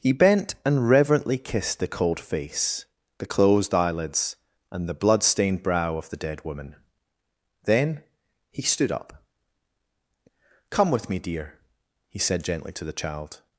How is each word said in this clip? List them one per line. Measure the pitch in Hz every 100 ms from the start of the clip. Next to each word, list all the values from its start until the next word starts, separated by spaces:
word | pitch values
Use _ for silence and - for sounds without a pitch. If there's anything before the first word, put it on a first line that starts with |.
He | 131
bent | 135 185 202 - -
and | 139 143 117
reverently | 131 147 147 - 131
kissed | - 107 - -
the | 92
cold | - 87 82
face, | - 80 73 - - - - _ _ _
the | 104
closed | - 98 101 98
eyelids | 90 87 82 80 - - - _ _ _
and | 95 85
the |
blood | 80 104 110
stained | - - 98 92
brow | 95 87 85 80
of | -
the | -
dead | 80 76 80
woman. | 73 71 - _ _ _ _ _ _ _ _ -
Then | 113 151 151 _ _ _ _ _
he | -
stood | - - 139
up. | - - - _ _ _ _ _ _ _ _ _ _ _ _ _ _ _
"Come | - 196
with | 123 -
me, | 92
dear," | 90 80 73 - _ _ _ _ _
he | 98
said | - 90 87
gently | 82 78
to | - 80
the | -
child. | 80 76 78 - _